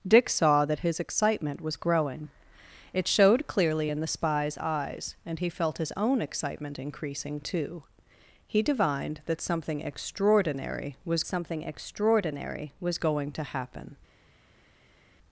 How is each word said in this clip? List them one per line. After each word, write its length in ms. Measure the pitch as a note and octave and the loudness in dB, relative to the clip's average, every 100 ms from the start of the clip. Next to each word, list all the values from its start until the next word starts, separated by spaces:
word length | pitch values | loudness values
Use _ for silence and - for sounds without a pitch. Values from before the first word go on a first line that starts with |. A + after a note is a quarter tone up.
| F#3 | 8
Dick 220 | A3 - | 6 6
saw 360 | - D#3 D3 | 2 6 6
that 140 | D3 D3+ | 4 0
his 200 | F3 D#3+ | 0 -2
excitement 640 | E3+ - G#3+ A3 D3 C#3+ | -4 0 0 0 -4 -4
was 140 | D#3 | -6
growing. 540 | - E3+ E3 D3 C3 D3+ - - - - - - | -4 2 2 2 -4 -12 -14 -20 -20 -20 -20 -6
It 160 | F#3 F3+ | -4 0
showed 400 | - G3 B3 - | 6 6 6 2
clearly 440 | - E3 D#3 D#3 | 2 2 2 0
in 100 | D3+ | -2
the 80 | D#3+ | -4
spy's 500 | - D#3+ D3+ D3 - | -2 0 0 0 -4
eyes, 560 | D#3+ D#3 D3 - - - - | -4 -2 -4 -8 -12 -12 -8
and 140 | D#3+ | -4
he 100 | F3 | -4
felt 280 | - E3 D3+ | 0 -2 -2
his 140 | D#3+ - | -6 -2
own 260 | A3 C4 | 0 0
excitement 580 | D3+ - D3 - D3 C#3+ | -2 -4 -6 -6 -8 -6
increasing, 600 | C#3 - C#3+ C#3 C#3+ D3 | -8 -6 -8 -6 -8 -8
too. 440 | - F3 D3 E3 - _ _ - - _ _ | -4 -2 -2 -8 -16 _ _ -20 -20 _ _
He 140 | G#3+ | 2
divined 580 | A3 C4 E3 C#3 D3 D#3 - | 2 2 2 2 -4 -6 -4
that 160 | E3 | -4
something 400 | - E3+ D#3 D3+ | 0 -2 -2 -4
extraordinary 1160 | D3+ - - - G3+ G#3+ E3 C#3 B2 B2+ C#3+ - | -6 -8 -12 0 4 6 4 -2 -4 -4 -6 -8
was 200 | E3+ E3 | -2 -2
something 380 | - F3+ E3 D#3+ | 0 -4 -2 -6
extraordinary 1120 | D#3 D3+ - - G#3+ A3+ F3+ C#3+ C3+ - D3+ _ | -6 -10 -14 0 4 4 2 -4 -6 -6 -10 _
was 180 | F3 E3+ | -4 0
going 340 | D#3+ D3 C#3+ | 0 0 -2
to 100 | D3 | -6
happen. 540 | C#3+ C3+ B2+ - - - - _ _ _ _ _ _ _ _ _ _ _ _ | -6 -6 -6 -10 -12 -16 -20 _ _ _ _ _ _ _ _ _ _ _ _